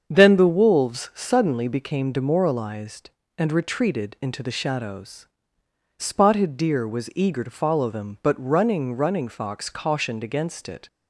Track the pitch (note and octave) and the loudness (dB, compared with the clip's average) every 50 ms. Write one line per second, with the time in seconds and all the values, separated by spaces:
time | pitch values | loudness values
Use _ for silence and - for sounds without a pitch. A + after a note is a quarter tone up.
0 | _ _ D3 E3 G3 G3+ G3+ F#3 F#3 F3 E3 F#3 A3 A3+ F#3+ D3 C3 A#2+ A#2 B2+ | _ _ 6 8 8 10 10 8 6 4 6 4 4 6 6 4 2 0 -4 -10
1 | - - _ - - - B3 B3+ A#3 E3+ B2+ A#2 A#2+ B2 A#2 C#3 _ - D3+ C3+ | -14 -14 _ -14 -4 0 2 2 2 2 0 -2 -2 -2 -4 -4 _ -4 -4 -4
2 | C3+ C3+ B2 C3+ B2+ C#3 D#3 F3+ F#3+ E3 B2+ A#2+ A2 G#2 G#2+ G#2+ G#2+ G#2+ - - | -2 -2 -2 -2 -2 0 0 2 2 0 0 -2 -4 -6 -8 -10 -10 -12 -16 -20
3 | _ - _ _ _ _ _ - E3 D#3 D3+ E3+ E3 - - - B3+ G#3 C#3 A#2 | _ -20 _ _ _ _ _ -4 -4 0 0 -2 -2 -4 -4 -2 0 0 0 -2
4 | G#2 G2+ - _ - C3 A#2+ - A#2 B2+ A#2 - - C#3+ C3 B2+ A2+ G2+ G2 G2 | -6 -6 -8 _ -8 -6 -6 -6 -8 -8 -6 -4 -4 -4 -4 -4 -6 -8 -10 -12
5 | G2 - - - - _ _ _ _ _ _ _ _ _ _ _ _ _ _ _ | -14 -16 -20 -20 -20 _ _ _ _ _ _ _ _ _ _ _ _ _ _ _
6 | - - - - G3 G3+ A3 G#3 G3+ D#3+ C3+ B2 E3 D#3+ D3 C3 A#2 A2 G#2+ A#2+ | -12 -6 2 4 6 6 6 2 0 -2 -2 -2 -2 0 0 0 -2 -2 -4 -6
7 | A2+ - - E3+ F#3+ G3 D3+ B2+ A#2 A#2+ - - D#3 D3+ E3 D#3 C3 A2+ G#2 A2 | -8 -6 -4 -2 -2 -2 -2 -4 -8 -8 -6 -4 -2 0 0 0 0 -2 -4 -6
8 | G#2 G#2 G2+ - - D3 C#3+ - C3 B2+ D3 E3+ G#3+ A#3+ G#3+ E3 C3+ B2 B2 A#2+ | -8 -10 -12 -2 -2 -2 -2 0 -2 0 2 2 2 2 0 -2 -4 -4 -2 -2
9 | C#3+ E3 G3+ F3+ C3 A2 - - A#2 G2+ G#2 - - - _ - - D#3+ D3+ C#3+ | -2 -2 -2 -4 -6 -6 -8 -8 -8 -8 -8 -10 -12 -12 _ -6 -4 -4 -2 -2
10 | - - A#2 A2 A#2 G#2+ C#3+ C#3+ D#3+ E3+ - - - - F2 - - _ _ _ | -4 -6 -6 -8 -8 -6 -4 -4 -4 -4 -8 -10 -14 -14 -14 -14 -18 _ _ _
11 | _ | _